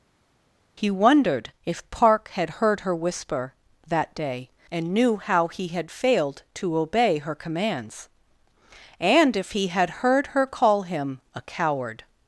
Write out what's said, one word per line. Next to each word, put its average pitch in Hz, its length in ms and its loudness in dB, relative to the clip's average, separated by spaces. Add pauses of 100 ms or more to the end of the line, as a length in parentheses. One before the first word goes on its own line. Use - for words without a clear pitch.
(800)
He 208 120 0
wondered 196 600 4 (160)
if - 240 -8
Park 220 440 4
had 160 280 -4
heard 214 160 2
her 185 160 -4
whisper, 160 580 -4 (360)
that 165 260 -2
day, 127 340 -8 (220)
and 170 240 -4
knew 233 220 4
how 175 320 0
he 185 180 -8
had 165 240 -8
failed 175 520 0 (120)
to 165 220 -4
obey 165 420 2
her 147 160 -6
commands; 160 760 -6 (920)
and 247 340 4
if 190 160 -4
he 196 160 0
had 180 400 0
heard 269 220 2
her 269 180 0
call 208 360 2
him 143 380 -6 (140)
a 120 60 -10
coward. 131 640 -4 (220)